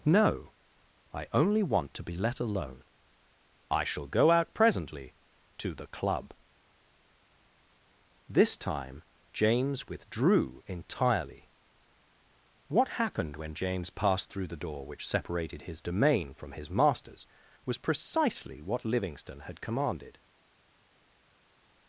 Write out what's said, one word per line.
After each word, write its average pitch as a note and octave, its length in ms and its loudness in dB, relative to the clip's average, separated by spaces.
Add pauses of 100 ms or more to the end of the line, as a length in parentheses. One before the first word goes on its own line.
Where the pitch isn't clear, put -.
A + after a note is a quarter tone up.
"No, C#3+ 480 4 (600)
I D2+ 180 -6
only G3+ 300 4
want G#2+ 320 0
to - 100 -10
be E2+ 140 -6
let A2 220 -2
alone. E2+ 440 -4 (840)
I D#2 140 2
shall D2 240 -4
go B2+ 240 4
out E3+ 240 2
presently D2+ 580 2 (460)
to E2+ 160 -2
the D2 120 -10
club." - 460 -2 (1900)
This F3+ 300 4
time C#2+ 460 -4 (280)
James B2 560 0
withdrew G#2+ 800 0
entirely. F2+ 840 -2 (1160)
What G#3+ 320 0
happened F2 360 -2
when D#2 180 -8
James F#2 360 -2
passed - 420 2
through F#2+ 160 -4
the F2 80 -6
door D2 320 -6
which C#2+ 200 -8
separated E2+ 560 -2
his E2 180 -8
domain F#2 520 2
from D2 200 -12
his D2+ 160 -10
master's A#2 580 0 (380)
was B2 120 -2
precisely - 840 -2
what G#2 220 -2
Livingstone F#2 560 -2
had - 200 -12
commanded. A2 560 -4 (1700)